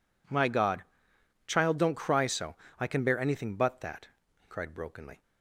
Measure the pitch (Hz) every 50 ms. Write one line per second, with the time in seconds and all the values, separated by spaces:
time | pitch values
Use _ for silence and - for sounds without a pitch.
0 | _ _ _ _ _ _ 135 139 139 127 117 120 107 101 92 90 - _ _ _
1 | _ _ _ _ _ _ _ _ _ - - 165 160 165 160 147 170 165 147 -
2 | - - 147 135 135 123 - - 87 78 - _ - - - - 127 120 - 139
3 | 123 127 127 123 131 143 139 - 120 110 98 98 127 127 - - - 82 78 -
4 | - - _ _ _ _ _ _ _ _ - - 87 82 80 85 82 80 _ -
5 | 78 69 69 _ _ _ _ _